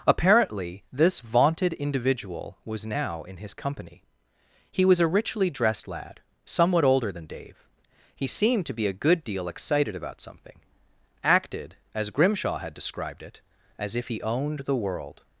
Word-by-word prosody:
Apparently 105 - +3
this 160 +6 +3
vaunted 150 +10 +2
individual 135 - -3
was 110 -1 -4
now 85 -7 -4
in 95 +2 -14
his 100 +2 -4
company. 95 - -8 0.7
He 185 - +2
was 185 -1 +6
a 170 - +4
richly 195 +1 0
dressed 110 -7 -1
lad, - - -11 0.2
somewhat 170 -1 +4
older 130 -6 +3
than 85 -3 -13
Dave. - - -14 0.5
He 135 - -3
seemed 215 - +5
to - - -5
be 110 -2 -1
a 100 - -2
good 160 - +2
deal 95 -7 -5
excited 145 - +1
about 90 - -9
something; - - -8 0.6
acted, - - +1 0.2
as 110 -1 -2
Grimshaw 180 - +1
had - - -9
described - - -4
it, - - -16 0.4
as 105 +2 -2
if 120 0 -3
he 115 -3 -6
owned 140 +6 -3
the 140 0 -1
world. 100 -7 -5
130 Hz, 160 wpm, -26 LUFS, 105-165 Hz, 0.7 s, was